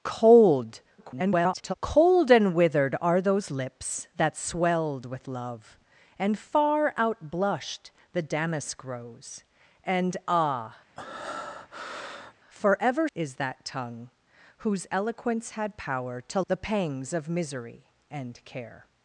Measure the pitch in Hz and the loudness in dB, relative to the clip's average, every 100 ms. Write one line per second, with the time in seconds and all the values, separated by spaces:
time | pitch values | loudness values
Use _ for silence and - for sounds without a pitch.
0 | - - 220 233 208 135 113 - _ _ | -10 4 10 10 10 6 0 -12 _ _
1 | - 127 190 170 175 180 - 185 - 294 | -14 -2 2 2 2 -2 -8 -8 2 6
2 | 349 359 262 240 202 170 170 147 135 - | 6 6 8 6 6 4 4 4 0 0
3 | 175 180 190 196 196 139 131 _ - - | 0 2 2 -2 -2 -6 -6 _ -10 -10
4 | - - 156 - - 170 170 170 156 135 | -12 -2 -2 -2 -8 -2 0 2 -2 -6
5 | 120 131 - 127 123 120 - - _ _ | -10 -12 -10 -8 -8 -12 -18 -20 _ _
6 | _ - 196 214 - 302 294 302 302 - | _ -4 -2 -2 0 2 2 2 0 0
7 | 226 208 156 170 202 156 - - - _ | -2 -2 -8 -2 -2 -2 -8 -14 -18 _
8 | _ 175 156 151 165 156 - - 131 123 | _ -6 -4 -2 -2 -4 -6 -12 -10 -12
9 | 120 113 - - _ _ _ _ - 185 | -12 -18 -18 -20 _ _ _ _ -4 0
10 | 180 180 - 170 156 127 110 - _ - | 0 -4 -2 0 0 -2 -8 -16 _ -18
11 | - - - - - - - - - - | -14 -12 -10 -10 -12 -16 -18 -16 -14 -12
12 | - - - _ _ - 208 202 233 262 | -14 -16 -20 _ _ -2 0 2 2 0
13 | 311 - 147 127 135 - - 139 120 117 | -2 -2 -6 -4 -6 -6 -10 -8 -8 -10
14 | 120 _ _ _ - _ 226 196 - 190 | -16 _ _ _ -20 _ -4 -4 -2 -4
15 | 214 226 240 226 - - 214 - - 131 | -4 -4 -4 -4 -6 -8 -8 -8 -6 -4
16 | 127 123 - 196 180 185 - 214 170 135 | -4 -10 -4 -4 -2 -4 -2 -2 -2 -6
17 | 131 170 151 170 151 139 117 120 _ _ | -6 -6 -4 -4 -4 -8 -12 -18 _ _
18 | _ 147 127 120 - 135 113 107 _ _ | _ -12 -12 -14 -14 -14 -14 -18 _ _